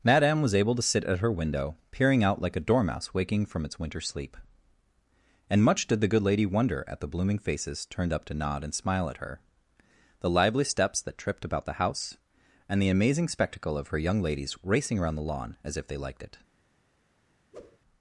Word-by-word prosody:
Madame 150 +5 +6
was 125 -8 +2
able 100 +4 +4
to 120 - -2
sit 110 -2 +3
at 95 -2 0
her 115 +3 +2
window, 75 -5 -3 0.2
peering 130 -3 +4
out 100 0 +2
like 90 -1 -3
a - - 0
dormouse - - +1
waking 105 +3 0
from 85 -5 -6
its 75 - -8
winter 80 -3 -7
sleep; 70 -1 -6 1.1
and 100 +2 +5
much 120 - +5
did 115 -3 +1
the 105 - +5
good 110 +2 +3
lady 100 +2 +3
wonder 110 +6 +1
at - - -11
the - - -5
blooming 95 +4 -1
faces 75 -7 -4
turned 90 -2 -4
up 75 - -3
to - - -9
nod 75 -1 -3
and 75 +1 -9
smile 95 -3 -1
at - - -10
her, - - -10 0.8
the 90 - 0
lively 105 +10 +4
steps 140 - +1
that - - -12
tripped - - -5
about - - -4
the - - -5
house, - - -2 0.5
and 100 +1 +1
the 95 - +4
amazing 125 - +3
spectacle 75 - -2
of 70 - -8
her 75 - -2
young 90 +7 +1
ladies 75 -5 -3
racing 115 +5 +1
around 80 -4 -1
the 75 - -5
lawn 75 -4 -6
as - - -6
if - - -7
they 70 - -7
liked 65 -2 -10
it. - - -16
95 Hz, 205 wpm, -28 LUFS, 75-110 Hz, 1.1 s, Madame